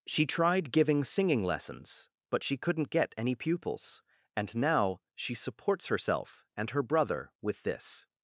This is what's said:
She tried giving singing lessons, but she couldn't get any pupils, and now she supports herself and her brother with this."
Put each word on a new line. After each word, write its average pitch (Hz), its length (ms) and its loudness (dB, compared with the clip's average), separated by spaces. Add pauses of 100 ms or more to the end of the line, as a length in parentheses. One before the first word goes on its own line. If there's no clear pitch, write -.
She - 180 2
tried 170 460 0
giving 147 320 6
singing 156 400 2
lessons, 73 640 -4 (200)
but - 140 0
she - 140 -2
couldn't 156 320 0
get 160 280 2
any 120 180 0
pupils, - 640 -4 (340)
and 104 200 -4
now 117 440 2 (140)
she - 200 -8
supports - 520 -2
herself - 600 -2 (100)
and 110 140 -4
her 139 120 -2
brother 107 500 0 (100)
with 101 220 -4
this." - 420 -4 (180)